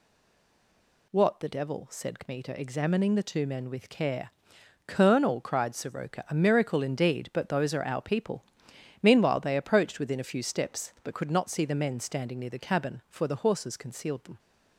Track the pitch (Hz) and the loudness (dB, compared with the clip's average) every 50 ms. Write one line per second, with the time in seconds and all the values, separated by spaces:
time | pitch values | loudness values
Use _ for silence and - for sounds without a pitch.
0 | _ _ _ _ _ _ _ _ _ _ _ _ _ _ _ _ _ _ _ _ | _ _ _ _ _ _ _ _ _ _ _ _ _ _ _ _ _ _ _ _
1 | _ _ - 190 202 - - _ - 147 - 139 147 147 151 - - - - - | _ _ 2 4 4 4 2 _ -10 -6 -6 -6 -6 -4 -6 -8 -8 -12 -14 -8
2 | - 131 117 - - - 127 127 131 - 127 - 143 127 123 151 147 165 180 185 | -8 -8 -8 -8 -10 -10 -10 -8 -8 -10 -8 -8 -8 -6 -2 0 2 2 2 4
3 | 196 202 208 208 190 - - 160 147 139 135 127 127 127 127 131 - - - - | 4 2 2 0 -2 -2 -2 -2 -2 -2 -4 -6 -6 -8 -8 -10 -10 -14 -6 -4
4 | 160 143 127 127 127 - _ _ _ _ - - - - _ _ _ - - - | -2 -2 -2 -4 -8 -12 _ _ _ _ -20 -20 -20 -20 _ _ _ -6 4 6
5 | 190 196 220 277 294 214 123 117 - - - 131 120 120 120 - - 135 123 135 | 6 8 8 6 4 2 0 -2 -4 -2 0 0 0 0 -4 -8 -10 -8 -8 -8
6 | 127 123 - - - - 147 151 175 208 220 233 226 - - 147 135 135 131 127 | -10 -10 -10 -12 -6 -2 2 4 6 6 6 6 4 4 2 0 0 0 2 2
7 | 170 175 139 120 123 - - 170 - - 147 143 151 147 156 143 - 131 127 127 | 4 2 2 0 -6 -4 -4 -4 -2 0 0 0 0 0 0 -2 -2 -2 -4 -4
8 | - - 208 226 - - - - _ _ _ _ _ - - - - - - _ | -2 -2 -2 -2 -2 -6 -10 -10 _ _ _ _ _ -20 -20 -20 -20 -20 -10 _
9 | - 208 247 247 190 139 131 131 - 143 139 139 - - 220 208 180 156 - - | 6 8 8 8 6 4 2 2 0 0 -2 -2 0 4 4 4 4 2 -2 -6
10 | 151 120 135 131 127 - - 127 120 - - - 139 - - - - - _ _ | -4 -4 -2 -4 -4 -4 -6 -4 -4 -4 -4 -4 -4 -4 -6 -10 -10 -10 _ _
11 | _ - - - 165 147 156 185 - - - - 160 139 147 143 151 139 127 123 | _ -10 -6 -6 -4 0 0 0 0 0 -2 -2 0 0 0 0 0 -2 -2 -6
12 | - - - 139 127 120 123 127 123 123 127 127 - - 190 175 135 127 123 127 | -6 -6 -6 -6 -6 -6 -8 -8 -8 -8 -8 -10 -4 0 0 0 0 -4 -10 -12
13 | _ _ - - 165 143 143 127 - 220 202 - - 123 - - - 127 123 - | _ _ -4 -4 -2 -2 -2 0 2 0 0 0 -4 -10 -10 -10 -12 -12 -12 -6
14 | - 156 143 127 _ - 127 - _ _ _ _ _ _ _ | -6 -6 -6 -6 _ -16 -20 -20 _ _ _ _ _ _ _